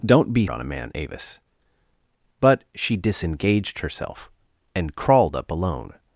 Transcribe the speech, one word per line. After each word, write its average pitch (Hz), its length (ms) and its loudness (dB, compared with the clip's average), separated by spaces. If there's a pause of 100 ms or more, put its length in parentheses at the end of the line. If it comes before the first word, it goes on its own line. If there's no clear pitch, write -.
Don't 123 300 6
be 117 160 2
on 60 140 -6
a 65 80 -8
man, 69 240 -8
Avis!" - 460 -10 (960)
But 135 240 4 (100)
she - 220 -2
disengaged 98 840 0
herself, - 520 -8 (420)
and 80 220 -4
crawled 107 400 4
up 64 160 -6
alone. 80 440 -4 (200)